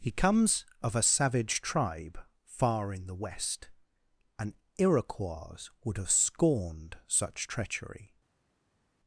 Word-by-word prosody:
He - - -4
comes 205 - +3 0.2
of 115 -1 -3
a 115 - +1
savage 130 -5 +4
tribe - - -4 0.2
far 110 -5 -2
in 95 -1 -11
the 95 +1 -12
west. 110 - -5 0.7
An 105 -1 -7 0.2
Iroquois 105 - -1
would 105 -2 -5
have 95 -4 -8
scorned 85 - +2
such - - 0
treachery." - - -8
110 Hz, 115 wpm, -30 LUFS, 95-135 Hz, 0.7 s, savage